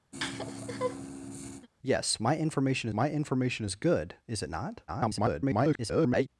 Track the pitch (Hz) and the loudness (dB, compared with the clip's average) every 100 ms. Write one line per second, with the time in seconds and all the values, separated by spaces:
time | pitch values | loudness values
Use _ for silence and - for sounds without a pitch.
0 | _ - - - - - - - 494 - | _ -8 -8 -6 -10 -8 -10 -2 -4 -4
1 | - - - - - - - _ 131 85 | -12 -12 -12 -12 -12 -14 -18 _ 0 2
2 | - - 110 156 160 147 135 135 117 104 | 2 2 2 2 2 2 2 2 0 2
3 | 143 147 147 131 127 - 107 95 - 131 | 2 0 0 2 2 0 -4 0 2 2
4 | 78 - - 113 71 80 147 233 - 104 | 0 -10 -8 -6 -4 -4 -6 -8 -8 -2
5 | 110 104 107 76 139 107 147 143 113 - | -2 2 2 2 2 4 4 2 0 2
6 | 123 123 135 | 4 4 2